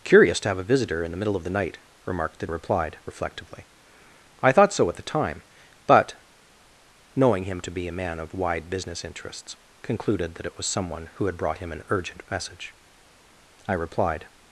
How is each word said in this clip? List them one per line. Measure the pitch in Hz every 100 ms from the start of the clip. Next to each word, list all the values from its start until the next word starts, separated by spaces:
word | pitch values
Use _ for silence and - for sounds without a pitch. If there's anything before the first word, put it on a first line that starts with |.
"Curious | - 208 127 85
to | 107
have | 92
a | 92
visitor | 135 113 82
in | 85
the | 87
middle | 107
of | 98
the | 85
night," | 98 90 - - -
remarked | - 90 78 -
the | 92
replied | 82 - 95 78 - -
reflectively. | - 80 - 87 - - - - - - - - -
"I | 127
thought | 135 196
so | - 98
at | -
the |
time, | - 151 104 80 - - - - -
but, | 123 - - - - - - - - - - -
knowing | - 131 95
him | 95 90
to | 92
be | 90 87
a | 87
man | 90 82
of | 78
wide | 95 90 85 82
business | 92 87 85
interests, | 82 - - - - - - -
concluded | - 113 - 98 85 82
that | 87
it | -
was | -
someone | 110 87 78 82 -
who | 98
had | 85
brought | 90 80
him | 87
an | 78 -
urgent | 104 85 - -
message," | 95 - 92 - - - - - - - - - - -
I |
replied. | 92 82 - 92 78 - - -